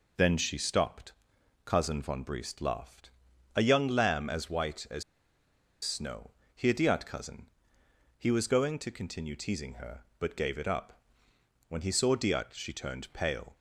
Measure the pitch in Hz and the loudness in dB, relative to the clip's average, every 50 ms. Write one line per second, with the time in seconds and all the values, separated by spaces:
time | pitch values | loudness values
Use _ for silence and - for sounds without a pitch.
0 | _ _ _ - 92 87 85 80 - - - 73 - - - 101 80 - - - | _ _ _ 4 6 6 6 4 2 -2 -4 -4 -4 0 2 2 2 2 -2 -16
1 | - - _ _ _ _ _ _ _ _ _ _ _ - - 87 82 80 76 73 | -20 -20 _ _ _ _ _ _ _ _ _ _ _ 2 2 2 2 2 -2 -4
2 | 71 - 71 65 65 - 71 60 57 - - - 76 67 58 - - - - - | -2 -4 -6 -6 -4 -6 -6 -6 -6 -8 -10 -4 -2 -2 -2 -2 -8 -16 -20 -20
3 | - - _ _ _ _ _ _ _ _ _ 104 113 120 135 139 139 131 127 123 | -20 -20 _ _ _ _ _ _ _ _ _ 2 6 6 6 4 4 2 2 4
4 | 113 101 80 73 73 73 - 82 78 - 82 82 80 78 76 - - - 62 73 | 4 4 2 0 -2 -2 -4 -4 -4 -2 -2 0 0 -2 -4 -8 -12 -8 -8 -8
5 | - _ _ _ _ _ _ _ _ _ _ _ _ _ _ _ - - - - | -8 _ _ _ _ _ _ _ _ _ _ _ _ _ _ _ -8 -6 -6 -4
6 | 76 69 58 53 55 - _ _ _ _ _ - - 123 120 120 160 151 95 80 | -6 -6 -6 -8 -12 -18 _ _ _ _ _ 2 2 2 4 4 4 4 4 2
7 | - - - - - - - - - - _ _ _ _ _ _ _ _ _ _ | 0 -8 -10 -10 -8 -10 -12 -14 -18 -20 _ _ _ _ _ _ _ _ _ _
8 | _ _ _ _ - 120 117 117 110 - 127 127 135 147 156 147 - 117 - - | _ _ _ _ 2 2 4 4 4 4 4 4 4 2 -2 -4 -6 -8 -6 -6
9 | 98 85 - - 80 76 73 - - - 104 78 73 64 64 - 60 58 62 67 | -8 -6 -6 -6 -6 -6 -6 -6 -4 -4 -4 -4 -4 -10 -10 -10 -12 -12 -12 -14
10 | - _ _ _ 87 82 - - 76 67 69 73 73 95 92 73 - - - _ | -18 _ _ _ -4 -4 -2 0 -2 -2 -2 -2 -2 -2 -2 -2 -4 -10 -20 _
11 | _ _ _ _ _ _ _ _ _ _ _ _ _ _ 82 82 85 95 92 - | _ _ _ _ _ _ _ _ _ _ _ _ _ _ -6 -4 -2 -2 0 2
12 | - 127 131 120 - 101 85 64 55 - - - - - - - - 69 65 65 | 4 4 2 4 4 2 2 2 0 -6 -12 -12 -12 -10 -10 -8 -8 -8 -8 -8
13 | 64 - - - 90 80 69 58 - - - _ | -10 -14 -8 -2 -2 -2 -2 -2 -8 -14 -18 _